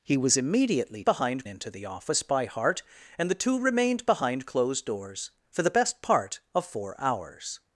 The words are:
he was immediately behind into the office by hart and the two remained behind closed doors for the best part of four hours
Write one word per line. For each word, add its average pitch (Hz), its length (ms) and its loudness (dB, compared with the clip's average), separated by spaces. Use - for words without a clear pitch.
he 143 140 2
was 127 200 4
immediately 139 680 0
behind 131 420 2
into 101 240 -10
the 98 140 -10
office 95 380 -4
by 131 240 0
hart 127 360 -2
and 170 120 -2
the 185 60 2
two 254 240 0
remained 247 480 2
behind 131 400 2
closed 131 400 0
doors 98 460 -8
for 180 120 -2
the 170 80 4
best 233 300 2
part 117 380 0
of 180 100 2
four 101 340 -8
hours 104 600 -4